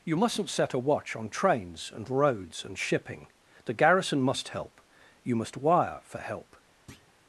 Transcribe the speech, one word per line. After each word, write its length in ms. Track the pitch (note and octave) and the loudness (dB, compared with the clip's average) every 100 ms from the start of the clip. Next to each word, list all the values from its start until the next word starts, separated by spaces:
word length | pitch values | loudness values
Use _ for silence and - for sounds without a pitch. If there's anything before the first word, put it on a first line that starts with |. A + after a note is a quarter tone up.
You 140 | - D#3 | -2 2
mustn't 340 | A3+ - G3 | 2 0 -4
set 240 | - D3 | 0 0
a 60 | C3 | 0
watch 340 | C3 C#3+ - A#2 | 2 0 0 -8
on 120 | A2 | -6
trains 640 | - G3 C#3 F2+ D#2+ - | 0 2 2 -2 -12 -12
and 160 | B2 A2 | -10 -2
roads 540 | C3 D3 A2 F2+ - | 4 4 2 -6 -12
and 140 | - F#2+ | -12 -6
shipping. 520 | - D#3 - D#2 C#2+ _ _ - - | -2 -2 -4 -16 -16 _ _ -12 -8
The 80 | |
garrison 480 | G#2+ D#3 F#3 F3 D3 | 4 6 6 2 0
must 260 | C3 C3 - | 2 0 -6
help. 320 | - - _ _ _ - _ | -10 -12 _ _ _ -20 _
You 120 | C3 A#2 | -2 -2
must 220 | A2 C3+ | -2 -2
wire 420 | C#3+ F3 G#2 D2+ | 4 4 2 -4
for 160 | - A2+ | -12 -12
help. 360 | - G#2 - - _ _ - - _ _ | -8 -10 -12 -20 _ _ -20 -20 _ _